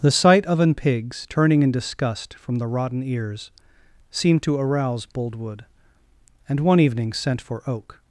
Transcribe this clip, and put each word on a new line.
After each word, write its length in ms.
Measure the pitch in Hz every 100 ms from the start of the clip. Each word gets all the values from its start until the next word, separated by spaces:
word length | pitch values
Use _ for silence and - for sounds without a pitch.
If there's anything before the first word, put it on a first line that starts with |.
The 80 | 143
sight 380 | - 185 190 175
of 120 | 165
an 140 | 170
pigs 540 | 151 147 120 120 - -
turning 320 | - 156 151
in 100 | 139
disgust 640 | 127 - - 127 107 -
from 240 | - - 123
the 80 |
rotten 380 | 117 123 127 127
ears 480 | 131 123 107 104 - _ _ _ _ _ _
seemed 320 | - 175 165
to 160 | - 143
arouse 480 | 135 143 135 120
Boldwood, 580 | - - 120 113 113 104 - _ _ _ _ _ _ _ -
and 100 | 143
one 200 | 165 180
evening 340 | 147 117 113
sent 260 | - 147 123
for 220 | - 113 -
Oak. 320 | 117 - - _